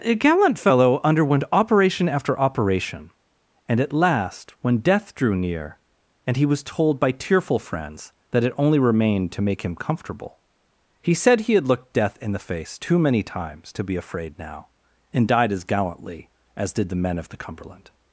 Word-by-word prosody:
"A 230 Hz, +1 st, +2 dB
gallant 330 Hz, -, +5 dB
fellow 125 Hz, +1 st, +5 dB
underwent 150 Hz, -2 st, +3 dB
operation 195 Hz, -4 st, +4 dB
after 140 Hz, -3 st, -2 dB
operation, 115 Hz, -9 st, -1 dB, 0.6 s
and 115 Hz, 0 st, +2 dB
at 140 Hz, +2 st, -2 dB
last, 150 Hz, -, 0 dB
when 125 Hz, -1 st, +1 dB
death 200 Hz, -, +1 dB
drew 115 Hz, -7 st, 0 dB
near, 85 Hz, -4 st, -5 dB, 0.5 s
and 125 Hz, 0 st, -2 dB
he 145 Hz, -, +4 dB
was 145 Hz, -1 st, 0 dB
told 155 Hz, -1 st, 0 dB
by 130 Hz, -, +2 dB
tearful 135 Hz, +2 st, 0 dB
friends 75 Hz, -6 st, -11 dB, 0.2 s
that 120 Hz, -1 st, +2 dB
it 125 Hz, -, 0 dB
only 145 Hz, +1 st, +3 dB
remained 110 Hz, -7 st, +2 dB
to 95 Hz, -, -6 dB
make 100 Hz, -1 st, -1 dB
him 85 Hz, -2 st, -6 dB
comfortable, -, -, -8 dB, 0.6 s
he 175 Hz, -, +2 dB
said 240 Hz, +8 st, +5 dB
he 220 Hz, +1 st, -1 dB
'had 195 Hz, -9 st, +3 dB
looked 125 Hz, 0 st, -1 dB
death 105 Hz, -1 st, 0 dB
in 105 Hz, -, -5 dB
the 100 Hz, -, -4 dB
face 80 Hz, -3 st, -9 dB
too 175 Hz, 0 st, +1 dB
many 130 Hz, -10 st, +2 dB
times 85 Hz, -5 st, -11 dB
to 110 Hz, -, -5 dB
be 95 Hz, -2 st, -5 dB
afraid 80 Hz, -2 st, -9 dB
now,' -, -, -14 dB, 0.4 s
and 115 Hz, -3 st, +2 dB
died 120 Hz, -2 st, +3 dB
as 95 Hz, -3 st, -5 dB
gallantly 95 Hz, -3 st, -5 dB, 0.2 s
as -, -, -5 dB
did -, -, -3 dB
the -, -, -7 dB
men 90 Hz, -1 st, -2 dB
of 80 Hz, -, -11 dB
the -, -, -16 dB
Cumberland." -, -, -16 dB
125 Hz, 185 wpm, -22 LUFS, 95-155 Hz, 0.6 s, gallant